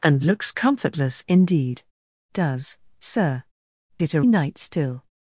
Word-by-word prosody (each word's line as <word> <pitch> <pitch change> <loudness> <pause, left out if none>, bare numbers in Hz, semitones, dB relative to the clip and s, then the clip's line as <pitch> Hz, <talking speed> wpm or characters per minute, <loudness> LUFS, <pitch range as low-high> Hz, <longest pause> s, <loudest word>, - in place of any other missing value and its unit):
And 145 -4 +3
looks 190 +6 +4
comfortless 170 - 0
indeed!'' 175 -9 +2 0.5
Does, 140 -7 -4 0.2
sir.'' 145 - 0 0.6
It 160 -2 -1
a 155 - +2
night 190 - +2
still 130 -6 -3
155 Hz, 115 wpm, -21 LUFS, 135-185 Hz, 0.6 s, looks